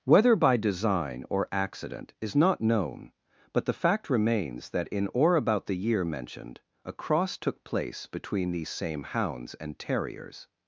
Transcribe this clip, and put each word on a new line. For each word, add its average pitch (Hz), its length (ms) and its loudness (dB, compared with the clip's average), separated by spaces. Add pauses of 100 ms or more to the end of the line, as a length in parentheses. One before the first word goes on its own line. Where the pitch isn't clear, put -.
Whether 208 320 8
by 147 220 6
design 92 720 0
or 98 220 0
accident 80 680 -6
is 110 160 -6
not 165 240 4
known, 82 520 0 (420)
but - 120 0
the - 140 -2
fact 185 300 0
remains 107 640 0
that 87 160 -2
in 101 260 -2
or 160 220 2
about 110 320 0
the 95 100 -2
year 101 260 0
mentioned 62 560 -6 (260)
a 90 80 -8
cross 175 440 -2
took - 280 -4
place 76 420 -4
between 90 440 -2
these 85 180 -4
same 78 340 -6
hounds 71 520 -4
and 76 220 -10
terriers. 57 680 -8 (200)